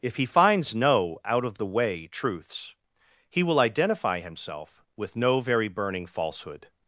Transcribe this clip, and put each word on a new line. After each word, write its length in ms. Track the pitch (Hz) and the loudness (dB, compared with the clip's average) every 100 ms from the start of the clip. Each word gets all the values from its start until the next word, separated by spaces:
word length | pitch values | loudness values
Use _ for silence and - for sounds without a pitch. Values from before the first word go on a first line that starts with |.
If 140 | 127 | -6
he 100 | 127 | -4
finds 480 | 127 175 196 202 147 | 2 6 6 4 0
no 460 | 113 139 123 87 80 | 2 4 4 2 -6
out 220 | 104 120 | -2 0
of 140 | 123 101 | 0 -4
the 60 | |
way 420 | 101 104 117 87 80 | -2 0 0 -2 -10
truths, 680 | - 131 87 - - - _ _ _ _ _ _ | -6 -4 -4 -10 -14 -16 _ _ _ _ _ _
he 140 | 180 | -2
will 160 | 175 151 | 2 4
identify 600 | 117 110 190 208 107 90 | 4 4 0 0 -2 -2
himself 640 | 87 80 - 76 76 _ _ - | -6 -12 -10 -10 -12 _ _ -10
with 200 | 104 117 | -8 0
no 240 | 123 131 | 2 2
very 260 | 123 117 107 | 2 0 0
burning 400 | 95 98 95 85 | -4 -4 -4 -6
falsehood. 640 | - 80 - 80 73 - _ | -4 -6 -6 -14 -16 -18 _